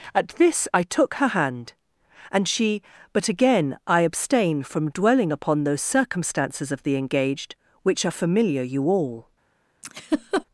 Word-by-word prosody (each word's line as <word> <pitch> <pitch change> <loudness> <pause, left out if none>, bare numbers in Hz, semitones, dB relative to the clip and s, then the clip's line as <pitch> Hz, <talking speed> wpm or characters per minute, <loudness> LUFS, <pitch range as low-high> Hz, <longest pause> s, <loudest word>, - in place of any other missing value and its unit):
At - - +1
this 340 -2 +3
I 180 - +4
took 270 - 0
her 275 -2 +2
hand, 135 - -2 0.6
and 195 -2 +1
she 210 +1 +1 0.3
but 210 -1 0
again 220 - +2
I 170 -2 +4
abstain 165 - +1
from 155 +3 -4
dwelling 210 - +3
upon 150 0 -1
those 145 -1 -1
circumstances 160 - -1
of 140 - -5
the 140 -2 0
engaged 135 0 -2 0.3
which 190 -1 +1
are 170 - -4
familiar 175 - +1
you 135 +2 -3
all." 140 -11 -1
170 Hz, 140 wpm, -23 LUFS, 140-210 Hz, 0.6 s, I